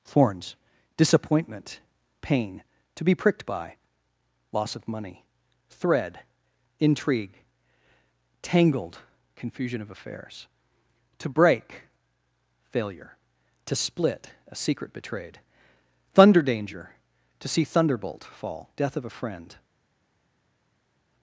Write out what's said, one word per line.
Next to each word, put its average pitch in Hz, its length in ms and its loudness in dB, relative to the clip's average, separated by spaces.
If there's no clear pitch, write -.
Thorns 101 500 2
Disappointment, 151 800 0
pain; 104 420 -2
(to - 80 -10
be 175 120 4
pricked - 300 -2
by) 87 300 -10
loss 107 240 -4
of 110 120 -14
money. 107 380 -12
Thread 120 520 -2
Intrigue; 139 640 0
(tangled) 139 560 0
confusion 120 460 -8
of 107 100 -14
affairs; - 560 -18
(to 156 100 -8
break) 143 580 2
failure; 101 440 -8
(to - 80 -2
split) - 560 -4
a - 80 -20
secret - 360 -6
betrayed. - 480 -12
Thunder 190 260 10
Danger; 104 540 -6
(to - 80 -14
see 165 160 0
thunderbolt 135 600 -2
fall) - 520 -12
death 139 220 -4
of 127 80 -8
a 113 60 -10
friend. 90 460 -12